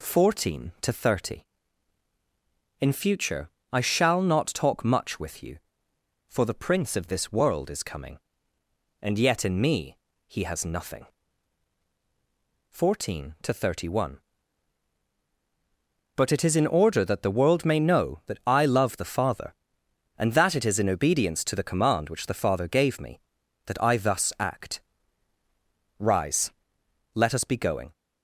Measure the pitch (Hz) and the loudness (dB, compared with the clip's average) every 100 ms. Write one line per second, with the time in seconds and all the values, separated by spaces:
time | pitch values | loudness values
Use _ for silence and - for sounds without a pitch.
0 | - 170 196 - 98 71 62 - - - | 2 4 4 2 -4 -4 -12 -6 -6 0
1 | 123 98 - - _ _ _ _ _ _ | 0 0 -4 -12 _ _ _ _ _ _
2 | _ _ _ _ _ _ _ _ 139 135 | _ _ _ _ _ _ _ _ 0 0
3 | 196 202 - 71 73 _ _ 127 120 - | -2 0 -2 -6 -8 _ _ -2 0 2
4 | 165 180 185 156 - - 143 - 113 123 | 2 4 2 2 0 0 0 0 0 0
5 | - - 76 - 60 67 _ _ _ _ | -2 -10 -10 -12 -16 -16 _ _ _ _
6 | _ _ _ - 117 - - 185 127 104 | _ _ _ -2 -2 -2 0 0 0 -4
7 | 87 92 - 107 143 80 69 73 - 76 | -4 -6 -4 0 0 0 -6 -10 -10 -10
8 | 65 67 _ _ _ _ _ _ _ _ | -12 -16 _ _ _ _ _ _ _ _
9 | 104 104 127 117 98 92 135 127 67 _ | -4 2 2 2 -2 0 0 0 -4 _
10 | _ _ _ - 85 85 85 85 - 55 | _ _ _ -8 -6 -6 -6 -6 -8 -16
11 | - _ _ _ _ _ _ _ _ _ | -18 _ _ _ _ _ _ _ _ _
12 | _ _ _ _ _ _ _ - 175 214 | _ _ _ _ _ _ _ -2 0 0
13 | - 82 71 78 - - 98 85 82 101 | -4 -6 -8 -10 -8 -2 -2 -2 -4 -4
14 | 80 69 _ _ _ _ _ _ _ _ | -4 -8 _ _ _ _ _ _ _ _
15 | _ _ _ _ _ _ _ _ _ _ | _ _ _ _ _ _ _ _ _ _
16 | _ - 131 147 165 156 151 165 220 127 | _ -2 0 2 2 4 4 4 4 4
17 | 92 101 101 104 139 170 165 156 156 165 | 0 0 0 4 4 4 2 2 4 2
18 | 71 69 - 104 - 135 151 127 127 - | 2 -6 -10 -6 2 4 4 4 2 -2
19 | - - 131 113 - _ _ _ _ _ | -6 0 0 -2 -8 _ _ _ _ _
20 | _ - 113 127 185 156 110 101 98 92 | _ -2 2 4 2 2 0 2 0 2
21 | 147 165 92 80 - 98 - 92 123 95 | 2 2 0 -2 -4 -4 -4 0 2 2
22 | 76 80 - - 107 92 87 131 139 - | -4 -10 -8 -2 0 0 0 2 0 -2
23 | 60 60 _ _ _ _ - - 117 120 | -14 -16 _ _ _ _ -10 0 0 2
24 | 104 95 - - 98 - - - _ _ | 0 0 -2 -2 -6 -6 -14 -14 _ _
25 | _ _ _ _ _ _ _ _ _ _ | _ _ _ _ _ _ _ _ _ _
26 | 107 95 76 - - _ _ _ _ _ | 2 2 0 -4 -4 _ _ _ _ _
27 | _ 110 113 127 - 120 90 65 64 _ | _ 0 2 2 -2 0 0 -2 -8 _
28 | _ _ | _ _